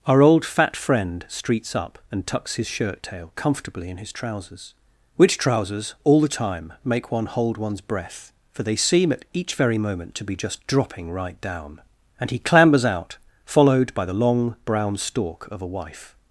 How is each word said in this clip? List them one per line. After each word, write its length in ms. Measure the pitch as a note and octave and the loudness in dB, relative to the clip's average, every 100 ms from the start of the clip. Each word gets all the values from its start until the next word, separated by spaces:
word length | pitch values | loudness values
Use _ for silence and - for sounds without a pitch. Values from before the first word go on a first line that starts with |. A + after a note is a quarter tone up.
| - | 4
Our 160 | C3+ | 8
old 200 | C#3+ D#3+ | 8 6
fat 320 | - - D#3+ | 2 0 0
friend 500 | - - B2 F#2 F2 - | 0 0 0 0 -6 -10
streets 480 | - - A2+ - | -10 -2 -2 -2
up 240 | G#2+ E2 - _ | -6 -8 -14 _
and 140 | G2+ | -8
tucks 300 | - - - | -4 -6 -6
his 140 | - A2 | -8 -6
shirt 340 | - A2 - | -4 -6 -6
tail 300 | - F#2 E2+ | -12 -14 -14
comfortably 560 | - D3 C#3 - F#2+ F2+ | -4 -2 -2 -6 -10 -10
in 60 | F#2 | -12
his 160 | G#2+ | -12
trousers, 640 | - A#2+ G#2 - E2+ - _ _ _ _ - | -10 -8 -8 -12 -18 -20 _ _ _ _ 4
which 200 | - - | 4 4
trousers 580 | C#3 A#2 G2 G#2 G#2+ - | 0 0 -2 -6 -8 -2
all 160 | D3 D3+ | 4 4
the 80 | D3+ | 4
time 440 | - A2 E2+ D#2+ - | 0 -4 -4 -10 -10
make 260 | B2 A#2+ - | -2 -2 -2
one 160 | A2+ G#2 | -6 -4
hold 300 | - A#2 G#2 | -2 -2 -2
one's 240 | A2 G#2 | -6 -6
breath, 500 | - G2+ E2+ - - _ _ | -6 -6 -6 -16 -20 _ _
for 100 | - | -8
they 140 | A2 G#2+ | -4 -2
seem 340 | - F3 F3 | 2 4 4
at 140 | B2+ - | 0 -6
each 220 | F3 F3 | -8 -8
very 220 | - B2+ A2 | 0 0 2
moment 380 | G#2 F#2 F2 | -2 -4 -8
to 100 | - | -10
be 120 | G2+ F#2+ | -8 -6
just 280 | G#2+ - - | -8 -10 -2
dropping 420 | C3+ - - E2+ | -2 -2 -8 -10
right 300 | F2+ F2+ F2+ | -8 -8 -10
down: 400 | G2 F2 D2 D#2 _ _ _ _ | -10 -10 -12 -18 _ _ _ _
and 100 | A#2+ | -6
he 80 | B2+ | -6
clambers 460 | - E3 E3 C#3+ | 4 6 8 6
out, 320 | A#2 F2+ E2+ - _ _ | 2 -2 -8 -20 _ _
followed 480 | - D3+ C#3+ C3 B2+ | 0 6 6 6 2
by 120 | - | -2
the 80 | F2+ | -4
long, 420 | G2 B2 A#2+ A#2+ A2 - | 0 2 2 -2 -4 -2
brown 300 | G#2+ G#2 G2+ | -2 -2 -4
stalk 520 | - - F2+ E2 - | -6 -4 -4 -8 -14
of 120 | G2 | -12
a 40 | F2+ | -8
wife. 460 | F#2+ D#2+ - - _ _ | -10 -10 -16 -20 _ _